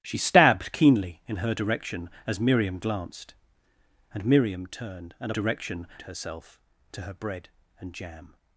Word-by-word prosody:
She - - -7
stabbed - - +6
keenly 100 - +3
in 105 - -7
her 115 -1 -3
direction 105 -5 -5 0.2
as 110 -3 -5
Miriam 110 -6 +1
glanced, 100 -4 -8 0.8
and 105 -1 -9
Miriam 115 -9 +2
turned 90 -1 -13
and 110 - -7
direction 105 -5 -5 0.2
herself - - -12 0.3
to - - -10
her 100 +2 -12
bread 95 -3 -10 0.3
and 90 -2 -13
jam. 85 -4 -15
100 Hz, 140 wpm, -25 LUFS, 90-110 Hz, 0.8 s, stabbed